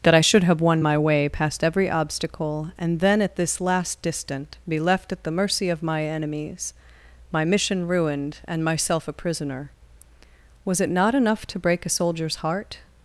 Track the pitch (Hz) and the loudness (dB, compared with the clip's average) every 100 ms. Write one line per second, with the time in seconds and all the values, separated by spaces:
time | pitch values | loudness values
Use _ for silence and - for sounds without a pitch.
0 | 170 160 156 214 175 160 165 165 156 151 | 6 6 6 6 4 4 4 4 2 2
1 | 156 151 143 - 151 - 165 180 190 160 | 4 2 2 0 -2 0 0 2 0 0
2 | 151 - 160 - 156 151 156 - 170 165 | -2 -4 -8 -4 -6 -4 -8 -4 -2 2
3 | 190 214 190 - 170 - 180 185 175 - | 2 4 0 -2 -4 -2 0 0 -2 -6
4 | 165 - - 135 147 - - 156 170 185 | -6 -6 -8 -8 -8 -14 -4 -2 2 0
5 | - 185 156 165 202 - 185 165 165 156 | -2 -8 -4 -2 -2 -2 -2 -2 -2 -2
6 | 151 156 151 151 151 180 - - - - | -2 -4 -4 -6 -8 -10 -12 -14 -20 -20
7 | - - - 160 160 202 - 190 175 180 | -20 -20 -4 0 2 2 0 -2 0 0
8 | 160 143 143 - - 165 160 160 - 165 | 0 -2 -6 -10 -6 -2 0 0 0 -2
9 | - 147 175 165 143 131 143 - - - | -2 -6 -6 -4 -6 -6 -12 -18 -20 -20
10 | - - - - - - - 180 190 180 | -20 -20 -20 -20 -20 -10 -4 0 2 4
11 | 202 277 220 220 - 190 175 175 165 - | 4 4 2 2 -4 -2 0 0 -2 -2
12 | 175 165 160 - 156 185 220 - - - | 0 0 -4 -4 -4 -4 -6 -18 -20 -20